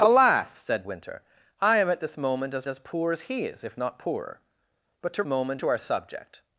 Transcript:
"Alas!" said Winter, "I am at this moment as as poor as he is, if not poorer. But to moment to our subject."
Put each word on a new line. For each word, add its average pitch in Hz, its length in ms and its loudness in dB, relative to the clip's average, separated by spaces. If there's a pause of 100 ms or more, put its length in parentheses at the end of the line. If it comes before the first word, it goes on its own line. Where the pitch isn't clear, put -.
"Alas!" 226 480 6
said 110 340 -4
Winter, 95 360 -10 (380)
"I 214 200 4
am 185 100 2
at 170 100 0
this - 180 -8
moment 135 360 -2
as 131 140 -6
as 135 120 -6
poor 165 360 -4
as - 180 -8
he 247 140 -4
is, - 180 -8
if 113 140 -10
not 123 220 -4
poorer. 92 420 -6 (600)
But 170 120 -6
to 208 120 -2
moment 135 360 -2
to 156 120 -2
our 120 100 0
subject." - 640 -8 (160)